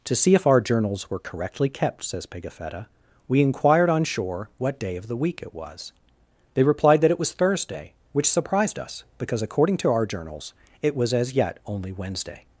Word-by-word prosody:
"To - - -1
see 185 +1 +7
if 185 -5 +2
our 130 -2 +7
journals 105 -6 -2
were - - -5
correctly 140 - -4
kept," - - -4
says - - -5
Pigafetta, - - -12 0.4
"we 135 +2 +4
inquired 150 +5 +4
on 160 -1 +2
shore 105 - -5
what 135 +2 -4
day 90 -7 -6
of 90 +5 -11
the 120 0 -6
week 165 +6 -3
it - - -15
was. - - -13 0.6
They 130 - +5
replied 150 +2 +5
that 160 0 +6
it 170 - -1
was 165 - +1
Thursday, 185 0 -2 0.2
which 145 0 +3
surprised 195 +4 +1
us, - - -10 0.2
because 120 - -4
according 150 - +1
to - - +1
our 115 -2 +1
journals 80 -7 -10 0.3
it 150 -1 0
was 120 -1 0
as 125 +1 0
yet 130 -2 -1
only 100 -3 -7
Wednesday. 95 -1 -8
135 Hz, 195 wpm, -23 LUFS, 110-160 Hz, 0.6 s, see